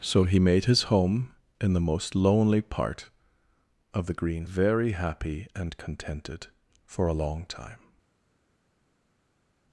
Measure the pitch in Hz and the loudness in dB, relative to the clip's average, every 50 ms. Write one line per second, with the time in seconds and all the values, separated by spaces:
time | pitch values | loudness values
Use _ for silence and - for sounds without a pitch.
0 | - - - 101 92 90 101 95 92 90 87 95 - 120 123 - - - 113 98 | -8 2 2 2 4 4 4 4 6 6 4 4 4 4 2 2 2 2 2 2
1 | 90 92 101 120 127 - - _ _ _ _ _ 113 98 92 87 85 82 78 92 | 2 2 0 -2 -4 -6 -12 _ _ _ _ _ 0 0 2 2 2 0 0 -2
2 | - - - 95 95 98 101 110 110 107 104 107 107 _ - - 60 55 - - | -4 -2 0 2 4 4 4 4 4 4 2 2 0 _ -4 -4 -4 -4 -4 -10
3 | - - _ _ _ _ _ _ _ _ _ _ _ _ _ _ _ _ - 104 | -14 -20 _ _ _ _ _ _ _ _ _ _ _ _ _ _ _ _ -6 -4
4 | 87 87 85 - 85 85 82 82 82 82 95 92 95 104 110 113 117 117 101 87 | -4 -4 -4 -2 -2 -2 -2 -4 -6 -6 0 0 2 2 2 2 0 0 -2 -2
5 | 90 82 80 _ - 78 76 78 107 - _ 104 90 82 - - - - 76 - | -4 -4 -4 _ -6 -6 -6 -6 -10 -10 _ -8 -6 -6 -8 -10 -10 -10 -10 -8
6 | - - 76 76 - - - 82 - - _ _ _ _ _ _ _ _ - - | -8 -8 -10 -8 -10 -12 -14 -14 -16 -20 _ _ _ _ _ _ _ _ -4 -2
7 | 92 82 80 78 76 76 76 80 90 - - - - - - - _ _ _ _ | 0 0 0 0 -2 -4 -4 -6 -10 -12 -14 -14 -14 -16 -18 -20 _ _ _ _
8 | _ _ _ _ _ _ _ _ _ _ _ _ _ _ _ _ _ _ _ _ | _ _ _ _ _ _ _ _ _ _ _ _ _ _ _ _ _ _ _ _
9 | _ _ _ _ _ _ _ _ _ _ _ _ _ _ | _ _ _ _ _ _ _ _ _ _ _ _ _ _